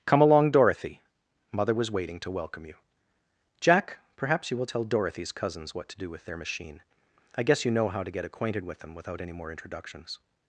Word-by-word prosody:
Come 140 +1 +6
along 150 0 +8
Dorothy. 145 -2 +4 0.5
Mother 105 +3 0
was 115 -1 -1
waiting 85 -4 -5
to 90 - -7
welcome 80 -3 -8
you. 75 - -16 0.9
Jack, - - +4 0.2
perhaps 155 +5 -1
you 125 - -3
will 125 - -2
tell 120 -2 -4
Dorothy's - - -2
cousins 80 -1 -7
what - - -9
to - - -13
do 95 - -8
with 85 -1 -14
their - - -10
machine. - - -8 0.5
I - - 0
guess 150 -1 +3
you 125 - +1
know 115 -2 +1
how 95 - -5
to 95 - -8
get 90 - -6
acquainted 105 +2 -5
with 90 - -11
them 80 - -16
without 85 +2 -11
any 90 -2 -9
more 85 -1 -11
introductions." 80 - -12
100 Hz, 205 wpm, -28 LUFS, 85-120 Hz, 0.9 s, along